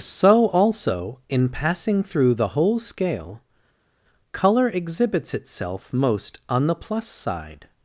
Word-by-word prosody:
So, 220 +4 +6
also, 180 - +1
in 130 -2 +1
passing 170 - 0
through 150 -11 +2
the 115 -3 -1
whole 195 +11 +1
scale, 160 - -4 0.9
colour 235 +6 +3
exhibits 180 0 -2
itself 95 +7 -7
most 125 -6 -1
on 130 +4 +1
the 170 - +1
plus 220 +6 -5
side. 80 - -7
165 Hz, 120 wpm, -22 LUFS, 125-205 Hz, 0.9 s, So